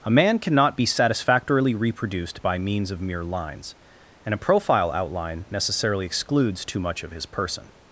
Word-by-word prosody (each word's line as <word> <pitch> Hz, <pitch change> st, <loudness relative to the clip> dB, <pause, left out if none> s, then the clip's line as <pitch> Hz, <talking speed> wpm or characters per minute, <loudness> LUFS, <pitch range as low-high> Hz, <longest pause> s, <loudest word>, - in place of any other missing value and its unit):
A -, -, -5 dB
man 210 Hz, -, +6 dB
cannot 145 Hz, -8 st, +4 dB
be 125 Hz, -, +1 dB
satisfactorily 125 Hz, +3 st, +3 dB
reproduced 105 Hz, -5 st, -4 dB
by 90 Hz, 0 st, 0 dB
means 100 Hz, +1 st, -3 dB
of 95 Hz, -2 st, -8 dB
mere 90 Hz, -2 st, -5 dB
lines, 85 Hz, -4 st, -8 dB, 0.5 s
and 110 Hz, -, -2 dB
a -, -, -2 dB
profile 180 Hz, -, +3 dB
outline 90 Hz, -1 st, -5 dB
necessarily 100 Hz, 0 st, 0 dB
excludes 120 Hz, -, 0 dB
too 100 Hz, -, -5 dB
much 85 Hz, -2 st, -4 dB
of -, -, -13 dB
his -, -, -7 dB
person. -, -, -5 dB
100 Hz, 165 wpm, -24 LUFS, 90-125 Hz, 0.5 s, man